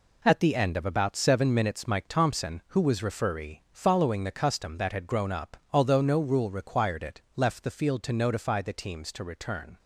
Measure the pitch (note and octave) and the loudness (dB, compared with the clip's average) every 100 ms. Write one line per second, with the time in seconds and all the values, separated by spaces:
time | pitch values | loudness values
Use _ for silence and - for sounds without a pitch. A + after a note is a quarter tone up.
0 | _ _ A#3 - E3 B2+ G2 F2 F#2 F#2 | _ _ 4 6 4 4 0 0 0 0
1 | G2+ - - B2+ C3+ A#2 A2 - - G2 | 0 2 2 4 4 2 0 -2 -2 -4
2 | - D#3+ D#3+ - E2+ E2 _ F#3+ D#3 G#2+ | -2 2 2 0 -6 -10 _ 0 2 0
3 | G#2 - G#2 D#2+ D2+ D#2 _ - F#3+ F#3 | -4 -2 -4 -4 -10 -14 _ -2 2 4
4 | D3 G#2 F#2+ - D3 - F2 E2 F#2+ G2+ | 2 0 -4 -2 -2 -2 -8 -4 -4 -4
5 | F2+ A2+ G2 F2 D2+ - _ D3 B2+ C3+ | -4 -4 -2 -4 -8 -16 _ 2 4 4
6 | C#3 D3+ C#3+ C3+ A2 F#2+ - B2+ G#2+ D#2+ | 4 0 2 0 0 -6 -4 0 0 -2
7 | D2+ - _ - B2 - B2 - D3 C3 | -10 -12 _ 0 0 0 -10 -2 -2 -2
8 | - A#2 A#2+ A2+ - G#2 G2 - G#2 E2 | -2 0 0 0 -2 -2 -4 -8 -10 -10
9 | D#2 - F2+ E2 - F#2 D#2+ - | -10 -10 -10 -8 -8 -8 -10 -20